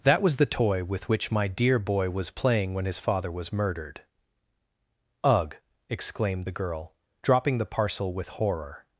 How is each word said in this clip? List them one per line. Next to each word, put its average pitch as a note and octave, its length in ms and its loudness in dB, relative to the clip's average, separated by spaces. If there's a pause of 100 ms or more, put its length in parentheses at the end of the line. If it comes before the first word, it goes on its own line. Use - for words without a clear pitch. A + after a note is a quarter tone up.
That D#3 180 4
was E3 160 2
the D3 80 6
toy G2+ 380 0
with F#2 260 -4
which - 220 0
my G#2 160 2
dear B2 320 2
boy G2 300 0
was F#2 200 -2
playing G#2 440 0
when F#2+ 120 -2
his F#2+ 140 -2
father F#2+ 320 0
was F2 220 -6
murdered!" E2+ 480 -4 (1200)
"Ugh!" G2 320 4 (340)
exclaimed F#2+ 580 -2
the F#2+ 60 -6
girl, E2 420 -6 (300)
dropping B2+ 360 2
the A2 80 -2
parcel G2+ 460 -2
with F2+ 180 -6
horror. D#2+ 560 -4 (140)